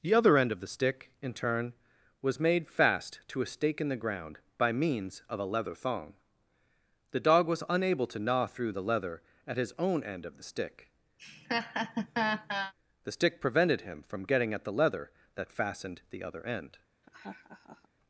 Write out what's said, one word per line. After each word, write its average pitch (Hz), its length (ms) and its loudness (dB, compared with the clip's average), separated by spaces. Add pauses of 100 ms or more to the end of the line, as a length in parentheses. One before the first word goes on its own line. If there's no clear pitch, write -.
The 185 120 4
other 220 200 8
end 127 160 6
of 92 100 -4
the 98 60 -8
stick, - 440 -2 (100)
in 127 140 -6
turn, 120 380 -2 (500)
was 135 160 0
made 165 280 2
fast - 600 2
to 127 160 -4
a - 20 0
stake 151 340 -2
in 147 100 -2
the 135 60 -2
ground 95 440 -6 (180)
by 117 140 2
means 117 580 -2
of 104 100 -6
a 101 60 -2
leather 95 300 -4
thong. 92 400 -6 (960)
The 131 80 -2
dog 160 280 6
was 165 220 -2
unable 180 380 2
to - 120 -8
gnaw 120 280 2
through 113 240 -4
the 95 140 -4
leather 95 380 0 (240)
at 123 120 -6
his 123 200 -2
own 170 260 0
end 95 220 -8
of 76 120 -12
the - 60 -18
stick. - 460 -8 (2250)
The 104 60 -6
stick 170 300 0
prevented 143 400 2
him 78 220 -12
from 95 220 -8
getting 120 280 2
at 101 120 -6
the 104 80 -4
leather 104 380 0 (220)
that - 180 -8
fastened 95 600 -6
the 95 120 -10
other 85 220 -10
end. 98 320 -8 (1300)